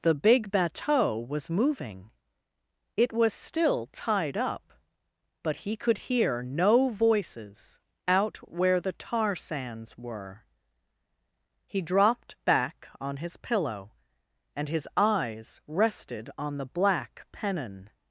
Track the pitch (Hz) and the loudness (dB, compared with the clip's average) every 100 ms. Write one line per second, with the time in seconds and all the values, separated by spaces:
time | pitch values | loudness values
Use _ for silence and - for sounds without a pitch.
0 | 165 147 208 254 214 196 175 - - 294 | 2 4 4 4 4 0 0 -2 2 2
1 | 156 110 120 147 - 170 277 285 120 95 | 2 0 -4 -6 -2 0 2 0 -8 -10
2 | 101 _ _ _ _ _ _ _ _ - | -16 _ _ _ _ _ _ _ _ 0
3 | 240 233 226 - - 320 330 135 120 - | 0 4 2 2 -2 0 2 2 -4 -8
4 | - 202 151 175 247 107 _ _ _ _ | -2 0 0 -2 -2 -4 _ _ _ _
5 | _ _ _ _ 160 147 196 214 - 220 | _ _ _ _ -6 -4 -4 -2 0 0
6 | - 247 180 120 123 143 190 240 269 202 | 0 0 2 0 -4 2 4 6 4 2
7 | 226 214 - - 104 104 - - _ _ | 2 2 -2 -10 -12 -16 -18 -20 _ _
8 | - 185 214 - - 170 185 185 190 - | 2 2 2 -4 -10 0 2 2 0 -6
9 | - 233 214 185 - 147 127 113 113 - | -4 0 0 -2 -4 -4 -4 -8 -10 -10
10 | 120 110 95 104 _ _ _ _ _ _ | -8 -6 -8 -12 _ _ _ _ _ _
11 | _ _ _ _ _ _ _ 202 160 190 | _ _ _ _ _ _ _ -4 2 4
12 | 208 240 - - - 143 127 - - - | 4 2 -10 -4 2 2 0 -8 -20 -8
13 | 139 139 170 - - 226 143 104 101 _ | -6 -4 -6 -8 -2 0 0 -4 -10 _
14 | _ _ _ _ _ - 147 160 - - | _ _ _ _ _ -6 -2 -2 -2 2
15 | 214 208 123 110 113 - - 156 220 - | 2 2 -2 -6 -10 -12 -6 0 0 0
16 | - 113 123 - 147 143 135 - 196 156 | -8 -8 -8 -6 -4 -4 -6 0 2 2
17 | 113 - - - 208 185 117 98 101 _ | -4 -18 -20 -6 -4 -2 -6 -10 -16 _
18 | _ | _